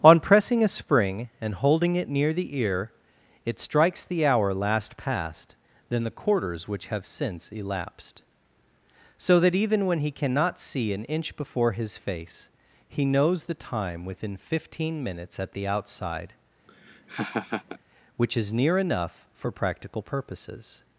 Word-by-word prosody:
On 165 +2 +13
pressing 210 +7 +6
a - - +7
spring 115 - +2
and 110 -2 -3
holding 160 - +4
it 180 - -1
near 145 +2 +2
the 170 -4 -3
ear, 100 -3 0 0.5
it 115 -1 -3
strikes 160 +4 +3
the 165 -4 0
hour 115 -8 +4
last 100 +2 0
past, - - -5 0.3
then 120 -1 0
the 115 - -6
quarters 90 - 0
which 100 -1 -5
have 105 -4 -4
since 100 - -5
elapsed; 100 -4 -7 0.9
so 180 -1 +6
that 180 +1 +5
even 210 +1 +3
when 175 -3 +2
he 150 0 0
cannot 145 +4 0
see 115 -6 -1
an 100 +2 -4
inch 155 +3 -3
before 120 -5 0
his 110 0 -3
face 85 -4 -7 0.4
he 145 - -1
knows 145 +5 +3
the 170 - -4
time 100 - -5
within 95 +2 -7
fifteen 160 - -4
minutes 90 -6 -7
at 95 - -5
the 100 0 -5
outside, 100 -4 -3 1.8
which 120 +1 +1
is 110 -3 0
near 150 +11 +3
enough 125 - -2
for - - -5
practical - - -4
purposes. - - -8
120 Hz, 150 wpm, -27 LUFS, 100-160 Hz, 1.8 s, On